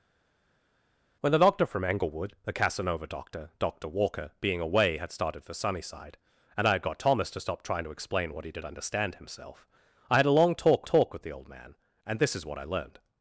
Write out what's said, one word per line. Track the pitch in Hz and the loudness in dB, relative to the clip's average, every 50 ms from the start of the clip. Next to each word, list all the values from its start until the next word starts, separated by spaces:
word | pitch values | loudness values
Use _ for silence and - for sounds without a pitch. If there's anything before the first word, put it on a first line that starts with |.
| _ _ _ _ _ _ _ _ _ _ _ _ _ _ _ _ _ _ _ _ _ _ _ _ | _ _ _ _ _ _ _ _ _ _ _ _ _ _ _ _ _ _ _ _ _ _ _ _
When | - 147 147 | 0 2 6
the | 156 | 8
doctor | 175 196 190 - 175 | 6 6 6 4 0
from | - - 98 92 | 0 0 -2 0
Englewood, | 90 98 101 90 80 73 78 90 107 - _ _ | 0 0 0 0 -2 -2 -6 -8 -8 -10 _ _
the | - 101 | -8 -2
Casanova | - 107 87 - - 95 90 85 78 78 | 0 0 0 0 -2 -2 -2 -2 -4 -6
doctor, | 73 - 71 67 - - 82 78 - _ _ | -10 -10 -12 -12 -12 -14 -14 -14 -14 _ _
Doctor | 101 85 - _ - 80 | -2 -2 -2 _ -12 -6
Walker, | 78 98 104 92 - - 78 73 _ _ | 0 0 0 0 0 -6 -10 -10 _ _
being | - 101 90 87 | -2 -2 -2 -2
away, | 82 80 87 110 107 90 78 | -2 0 2 4 4 4 2
had | 76 82 82 | -2 -8 -10
started | - - 90 80 73 76 _ | -6 -4 -4 -4 -4 -8 _
for | - 85 | -14 -10
Sunnyside, | - - 104 95 85 78 - - 82 - 76 - _ _ _ _ _ _ _ _ | -4 -4 -4 -4 -4 -8 -12 -14 -16 -16 -18 -20 _ _ _ _ _ _ _ _
and | - 107 | 0 2
I | 110 98 | 2 2
had | 90 | 2
got | - 90 78 | 0 -4 -6
Thomas | - - 139 139 110 90 - | 0 2 2 4 4 0 -4
to | - - | -6 -8
stop | - - 87 - | -6 -6 -6 -6
trying | - - 98 85 82 | -4 -4 -4 -4 -4
to | 78 | -8
explain | 76 - - - 101 92 87 80 71 | -10 -12 -8 -2 -2 -2 -2 -2 -6
what | 80 78 | -10 -10
he | 80 - | -10 -10
did | 82 78 | -10 -12
understand | 76 - 71 - - - 104 107 95 - | -10 -12 -10 -10 -6 -4 -2 -2 -4 -6
himself, | - 85 82 - - - - - - _ _ _ _ _ _ _ _ _ _ | -10 -16 -18 -16 -16 -16 -18 -18 -20 _ _ _ _ _ _ _ _ _ _
I | 123 | 4
had | 127 139 | 4 6
a | 143 | 6
long | 143 156 170 175 165 | 6 6 6 6 4
talk | - - 160 139 - | 4 6 6 6 6
talk | - - - 160 127 - - | 2 4 4 4 4 4 -2
with | 87 | -12
the | - 82 | -10 -10
old | 71 67 67 | -12 -12 -14
man, | - 69 - - - - _ _ _ _ _ _ | -16 -18 -18 -18 -20 -20 _ _ _ _ _ _
and | - 110 110 | -6 0 0
this | 151 135 - | 0 0 0
is | 95 76 | -6 -8
what | 71 71 | -8 -10
I | 67 67 | -8 -6
learned. | 76 92 87 65 64 _ - _ _ _ _ | -4 -4 -4 -4 -6 _ -20 _ _ _ _